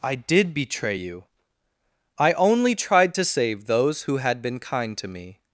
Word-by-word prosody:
"I 130 - -2
did 170 - +2
betray 140 -7 -3
you. 90 -1 -10 0.9
I - - +5
only 230 +7 +3
tried 185 -3 +3
to 185 0 -1
save 110 - -1
those 135 +8 0
who 140 -1 -2
had 125 -2 -2
been 125 +1 -6
kind 120 -6 -6
to 100 - -7
me." 90 +1 -16
125 Hz, 175 wpm, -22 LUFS, 105-175 Hz, 0.9 s, I